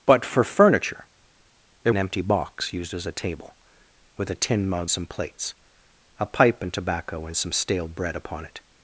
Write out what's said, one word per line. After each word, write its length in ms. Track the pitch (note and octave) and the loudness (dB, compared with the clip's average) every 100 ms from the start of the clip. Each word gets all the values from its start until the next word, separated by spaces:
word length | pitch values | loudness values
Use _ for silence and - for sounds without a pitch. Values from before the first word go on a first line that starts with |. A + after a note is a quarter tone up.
But 200 | - B2+ | 6 4
for 180 | - - | 6 2
furniture 640 | A#2 - G3+ A2 - - - _ _ _ _ _ _ _ | 2 8 8 8 0 -10 -18 _ _ _ _ _ _ _
there 100 | - | 0
an 80 | G2+ | 2
empty 240 | F#2+ G2 | 0 -2
box 520 | F#2 G2+ C#2 - - | 0 0 0 -8 -8
used 180 | F2 E2+ | -8 -8
as 140 | F2+ E2+ | -8 -8
a 60 | |
table, 440 | - G2 D2+ - _ _ _ _ _ _ - | -6 -6 -8 -14 _ _ _ _ _ _ -8
with 120 | F#2+ | -6
a 40 | |
tin 340 | F2+ - A2 F#2+ | -4 0 0 2
mug 240 | F2 F2 | -2 -2
some 180 | - E2+ | -4 -6
plates, 480 | - E2+ - - - _ _ _ _ _ - | -6 -8 -8 -12 -12 _ _ _ _ _ -8
a 80 | G#2 | -6
pipe 340 | - B2 - | 4 4 4
and 100 | F2+ | -6
tobacco, 540 | - F2+ E2+ - D#2+ | -4 -4 -4 -6 -10
and 100 | D#2+ | -8
some 180 | E2 F2 | -6 -4
stale 360 | - - F#2 E2 | -4 -2 -4 -4
bread 260 | E2 F2 | -6 -6
upon 300 | E2 - D#2+ | -6 -10 -12
it. 160 | D#2 - _ _ | -12 -18 _ _